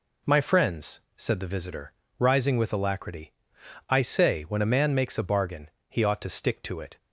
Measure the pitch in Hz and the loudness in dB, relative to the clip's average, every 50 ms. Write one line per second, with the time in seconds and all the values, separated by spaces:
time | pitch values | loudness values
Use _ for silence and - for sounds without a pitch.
0 | _ _ _ _ _ 147 147 147 131 - - - 147 101 87 80 - - - - | _ _ _ _ _ 2 2 2 4 4 2 4 4 2 0 -4 -4 -6 -6 -6
1 | _ _ _ - - - 110 92 95 87 95 95 87 90 78 76 71 - _ _ | _ _ _ -6 -2 -2 -2 -2 -2 -4 -4 -4 -4 -4 -6 -10 -12 -12 _ _
2 | _ _ _ _ 123 127 135 139 120 139 127 120 113 - - 101 98 98 98 92 | _ _ _ _ 2 2 2 2 2 2 2 0 0 0 -2 -2 -2 -2 -2 -4
3 | - - 87 78 78 - _ _ _ _ _ _ - - - - _ - 131 135 | -6 -10 -10 -10 -12 -14 _ _ _ _ _ _ -20 -20 -20 -20 _ 0 0 2
4 | 131 - - - 180 143 98 80 76 82 101 104 107 107 123 135 147 147 139 135 | 2 2 4 4 4 4 4 0 -4 -2 0 0 2 2 2 2 2 2 0 0
5 | 131 - - - 101 87 104 101 95 87 87 78 76 - _ _ _ _ - 120 | 0 0 -2 -4 -2 0 0 0 0 -2 -6 -12 -12 -16 _ _ _ _ -2 0
6 | 110 104 104 - - 92 - - - 139 - _ - - 95 82 78 - - _ | 2 2 0 -2 -2 -2 -2 0 0 -2 -4 _ -8 -8 -8 -8 -8 -12 -14 _
7 | _ _ | _ _